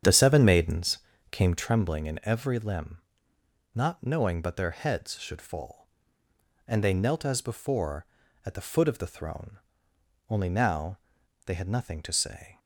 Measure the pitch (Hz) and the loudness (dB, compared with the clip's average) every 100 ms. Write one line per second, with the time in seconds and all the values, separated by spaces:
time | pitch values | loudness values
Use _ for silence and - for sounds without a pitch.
0 | - - 135 147 113 87 82 80 82 - | 6 6 6 8 8 8 4 -2 -4 -6
1 | _ _ _ - 92 85 - 117 90 78 | _ _ _ 0 2 2 0 0 0 -2
2 | 78 80 107 113 139 120 107 90 78 82 | -4 -6 -4 -4 -2 -4 -4 -6 -8 -16
3 | _ _ _ _ _ _ _ 117 147 170 | _ _ _ _ _ _ _ -4 -4 -4
4 | 123 160 104 85 85 92 87 - 151 107 | -4 0 0 0 -4 -4 -6 -4 -4 -4
5 | - - - - - 82 - - _ _ | -6 -14 -12 -14 -12 -12 -12 -18 _ _
6 | _ _ _ _ _ _ - 113 101 92 | _ _ _ _ _ _ -4 0 2 2
7 | 113 160 143 127 - - - 131 80 73 | 0 0 -2 -4 -6 -8 -4 -2 -2 -6
8 | - _ _ _ 95 - - - 156 120 | -12 _ _ _ -12 -12 -2 2 2 0
9 | 90 - 80 - - 101 _ _ _ _ | -10 -8 -10 -10 -14 -20 _ _ _ _
10 | _ _ _ 107 92 98 120 78 78 95 | _ _ _ -2 0 2 0 0 -6 -10
11 | _ _ _ _ - 85 92 120 - 80 | _ _ _ _ -8 -6 -4 -4 -4 -10
12 | - - - - - _ | -4 -4 -4 -10 -20 _